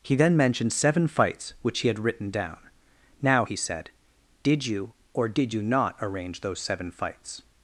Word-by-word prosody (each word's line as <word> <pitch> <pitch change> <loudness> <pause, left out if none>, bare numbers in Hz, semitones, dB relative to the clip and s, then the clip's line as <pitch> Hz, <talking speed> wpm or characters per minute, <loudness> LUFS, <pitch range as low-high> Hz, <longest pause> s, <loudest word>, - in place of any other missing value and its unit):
He 135 - +1
then 160 +5 +6
mentioned 125 -6 +3
seven 155 +3 +4
fights - - +1
which - - -1
he 125 - +2
had 110 -2 0
written 105 -3 -2
down. 100 -6 -4 0.6
"Now," 130 -5 +5
he 100 - -5
said, - - -4 0.5
"did 140 -2 +3
you 105 0 -4 0.2
or 120 -3 0
did 115 0 0
you 110 -2 -2
not 130 +5 +2
arrange 90 -4 -6
those - - -5
seven 90 -1 -4
fights?" 85 - -8
115 Hz, 180 wpm, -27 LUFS, 100-135 Hz, 0.6 s, then